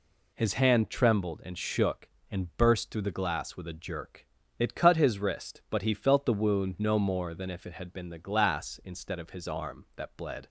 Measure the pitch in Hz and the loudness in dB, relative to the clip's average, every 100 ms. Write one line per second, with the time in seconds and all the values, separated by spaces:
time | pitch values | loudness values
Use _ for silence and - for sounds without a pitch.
0 | _ _ _ - 110 - 131 120 107 - | _ _ _ -4 -2 2 4 4 2 4
1 | 120 107 87 73 - 90 - - 98 - | 4 4 -2 -8 -10 -8 -6 0 0 0
2 | - _ _ 101 90 - 120 117 - 110 | -14 _ _ -6 -6 2 4 4 -2 -6
3 | 98 90 90 82 - - 82 80 - 80 | -4 -4 -4 -4 -6 -10 -10 -10 -8 -8
4 | 67 - _ _ _ _ 117 - 175 160 | -10 -18 _ _ _ _ -2 6 6 6
5 | 143 98 98 - - - _ 107 107 104 | 4 4 -2 -2 -10 -18 _ -2 0 0
6 | 135 139 - 104 107 101 95 90 107 107 | 2 4 2 2 2 2 0 -2 0 2
7 | 98 92 87 85 92 90 - 80 90 92 | 2 0 -4 -6 -8 -8 -10 -10 -10 -10
8 | 90 82 98 104 104 76 - - 95 90 | -10 -10 -2 2 2 0 -6 -14 -12 -12
9 | - 87 82 95 85 80 78 65 - - | -8 -8 -6 -10 -6 -6 -6 -10 -18 -12
10 | 76 - 80 64 - | -12 -8 -8 -8 -10